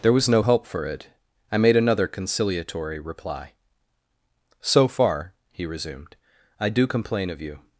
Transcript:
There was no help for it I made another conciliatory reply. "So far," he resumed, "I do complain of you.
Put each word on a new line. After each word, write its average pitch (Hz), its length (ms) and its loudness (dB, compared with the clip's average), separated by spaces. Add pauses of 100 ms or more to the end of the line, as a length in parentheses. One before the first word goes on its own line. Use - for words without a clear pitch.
There 113 120 4
was 131 140 2
no 117 160 4
help 107 240 2
for 80 200 -8
it 71 240 -8 (420)
I 107 80 -2
made 117 180 6
another 113 320 2
conciliatory 87 880 -4
reply. 76 540 -10 (1080)
"So 135 280 4
far," 90 440 0 (180)
he - 140 -8
resumed, 78 520 -10 (420)
"I 107 100 -2
do 120 180 2
complain 104 440 -4
of 76 100 -10
you. 73 200 -10 (200)